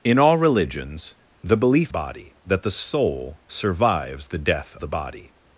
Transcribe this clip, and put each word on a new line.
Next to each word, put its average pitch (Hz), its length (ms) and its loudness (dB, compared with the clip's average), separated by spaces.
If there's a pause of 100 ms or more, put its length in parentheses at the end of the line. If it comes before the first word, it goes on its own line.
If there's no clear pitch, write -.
In 117 140 4
all 156 220 6
religions 78 720 0 (300)
the 98 140 2
belief 127 360 2
body - 560 -10
that 92 200 -2
the 104 80 -2
Soul 76 760 -2
survives 82 800 -2
the 87 100 -6
death 76 420 -4
the 78 60 -8
body. 64 480 -10 (240)